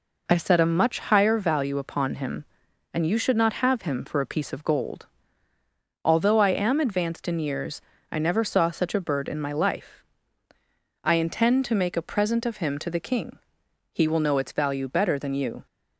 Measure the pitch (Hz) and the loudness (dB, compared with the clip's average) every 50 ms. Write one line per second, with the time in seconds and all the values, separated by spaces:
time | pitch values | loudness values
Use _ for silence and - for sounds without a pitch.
0 | _ _ _ _ _ - 175 170 - - 180 165 165 165 165 170 202 247 - - | _ _ _ _ _ 2 2 2 4 4 4 4 4 4 4 2 2 0 0 -6
1 | - - 220 202 202 214 226 220 185 170 156 147 139 139 139 139 139 - - 143 | 0 2 4 4 4 4 2 2 0 0 0 0 0 -2 -2 -4 -6 -4 -2 -2
2 | 139 135 143 135 139 127 143 151 147 _ _ _ _ _ _ _ _ _ - 170 | -2 -2 -2 -4 -4 -4 -6 -8 -10 _ _ _ _ _ _ _ _ _ -4 -2
3 | 160 160 208 226 - - 240 220 226 220 - - - 254 262 233 - 165 135 123 | 0 0 0 0 0 0 2 2 2 2 0 0 0 0 0 0 -2 -4 -4 -4
4 | 139 - - 143 139 _ - 151 143 - - 147 - - 151 139 113 60 - - | -4 -4 -2 -2 -2 _ -4 -4 -4 -4 -8 -4 -2 0 0 0 -2 -4 -8 -12
5 | - _ _ _ _ _ _ _ _ _ _ _ _ _ _ _ _ _ _ _ | -14 _ _ _ _ _ _ _ _ _ _ _ _ _ _ _ _ _ _ _
6 | _ - 160 165 170 208 220 220 208 196 - - 202 220 269 302 311 233 190 185 | _ 2 2 4 4 4 4 6 4 4 2 2 0 0 2 2 0 0 0 -2
7 | 175 165 170 - - 180 170 165 156 147 139 139 139 151 156 - _ _ _ _ | -2 -2 -4 -4 -4 -4 -2 -2 -2 -2 -4 -4 -6 -8 -10 -12 _ _ _ _
8 | _ _ - 156 156 165 180 220 220 - - 190 165 170 165 - 185 - - 196 | _ _ -4 0 0 2 2 0 -2 2 2 2 2 2 0 -2 -4 -2 -2 -4
9 | 175 - 143 143 139 - - 151 147 147 147 147 185 196 - - - - - - | -2 -2 -2 -2 -2 -4 -6 -4 -4 -4 -2 0 0 0 -2 -4 -10 -18 -20 -20
10 | _ _ _ _ _ _ _ _ _ _ _ _ _ _ _ _ _ _ _ _ | _ _ _ _ _ _ _ _ _ _ _ _ _ _ _ _ _ _ _ _
11 | - - 170 165 165 165 - - 226 240 254 262 262 - 226 202 185 180 - 170 | 0 0 2 2 0 -2 0 0 2 2 2 2 0 0 0 0 0 0 -2 -4
12 | - - - 214 208 208 233 233 - 240 220 - 175 147 143 147 - 170 160 170 | -6 -2 -2 -2 0 0 0 -2 -2 -4 -4 -2 -2 -2 -2 -2 -4 -4 -4 -4
13 | - - 254 233 - - - - _ _ _ _ _ _ _ _ _ _ _ - | -4 -2 -4 -4 -4 -8 -14 -20 _ _ _ _ _ _ _ _ _ _ _ 0
14 | 160 156 160 160 151 151 143 135 135 - - - 147 139 139 135 135 131 - 170 | 0 2 2 2 2 2 2 0 0 -2 -2 -2 0 0 -2 -2 -4 -2 0 0
15 | 208 190 147 139 143 139 139 139 139 120 - - - _ _ _ _ _ _ | 0 2 0 -2 -2 -2 -2 -2 -2 -2 -4 -8 -14 _ _ _ _ _ _